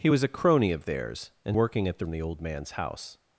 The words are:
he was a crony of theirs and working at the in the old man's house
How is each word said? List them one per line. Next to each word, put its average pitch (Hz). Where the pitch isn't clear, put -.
he 160
was 139
a 131
crony 139
of 78
theirs 62
and 104
working 110
at 90
the 92
in 82
the 80
old 80
man's 76
house -